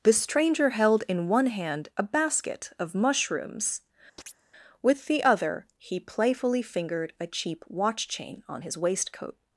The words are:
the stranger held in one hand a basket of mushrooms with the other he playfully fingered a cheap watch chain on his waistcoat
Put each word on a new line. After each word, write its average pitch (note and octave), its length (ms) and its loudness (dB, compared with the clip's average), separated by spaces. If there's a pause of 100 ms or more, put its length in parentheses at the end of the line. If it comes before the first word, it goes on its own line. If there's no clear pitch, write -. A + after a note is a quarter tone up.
the A3+ 100 8
stranger D4 580 2
held A3 360 4
in F3 200 0
one A#3 180 4
hand E3 500 -4
a - 60 0
basket - 800 -2
of E3+ 160 -6
mushrooms - 840 -2 (1000)
with C#4 240 2
the D4+ 160 0
other F3 440 2 (120)
he - 200 -8
playfully B3 640 -2
fingered E3 580 -6
a F3 80 -8
cheap - 400 -8
watch G#3 420 -4
chain - 380 -12
on - 160 -10
his - 160 -10
waistcoat - 600 -4 (180)